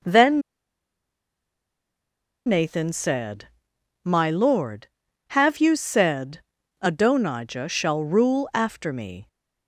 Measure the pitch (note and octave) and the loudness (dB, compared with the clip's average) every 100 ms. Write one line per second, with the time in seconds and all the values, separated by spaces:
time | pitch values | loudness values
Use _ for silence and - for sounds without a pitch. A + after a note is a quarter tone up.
0 | F3 G#3 B3+ D4+ - _ _ _ _ _ | 4 6 6 4 -4 _ _ _ _ _
1 | _ _ _ _ _ _ _ _ _ _ | _ _ _ _ _ _ _ _ _ _
2 | _ _ _ _ - F3+ D#3+ E3+ D#3+ - | _ _ _ _ -2 0 0 -2 -4 -4
3 | - C3 A2 G#2 - _ _ _ _ _ | -4 -4 -6 -12 -16 _ _ _ _ _
4 | F3+ E3+ D#3+ E3 B3+ B3 B2 G#2+ - _ | -2 0 0 0 2 0 -2 -10 -18 _
5 | _ _ _ C#4 D4 D4 D#4 D#4+ - A#3 | _ _ _ 2 2 2 2 2 0 2
6 | F3 C#3 C3 D#3 _ _ _ _ F#3+ D#3 | 2 0 -8 -14 _ _ _ _ -4 2
7 | A3 C#4 F#3+ A#2+ A#2 B2+ D3+ - E3+ D3+ | 2 2 -2 -4 -8 -10 -6 -4 -2 -2
8 | D3+ G3 B3+ C4+ C#4 F3 E3+ - D#3+ C3 | 0 2 2 0 -2 -2 -4 -6 -8 -8
9 | G2+ F2+ G#2+ _ _ _ | -10 -14 -18 _ _ _